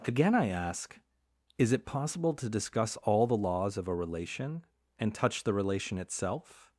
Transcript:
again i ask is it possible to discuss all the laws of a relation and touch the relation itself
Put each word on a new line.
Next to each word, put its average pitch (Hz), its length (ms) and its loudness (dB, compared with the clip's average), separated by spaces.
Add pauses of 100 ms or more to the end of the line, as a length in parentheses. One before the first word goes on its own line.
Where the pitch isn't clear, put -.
again 147 300 4
i 175 120 4
ask 87 520 -4 (580)
is 117 140 4
it - 140 0
possible 156 480 -2
to 127 160 -6
discuss 110 480 -2
all 107 300 4
the 120 100 2
laws 95 420 0
of 90 100 -4
a 92 60 0
relation 87 680 -6 (340)
and 110 160 0
touch - 300 0
the 107 100 2
relation 98 440 -2
itself - 720 -6 (100)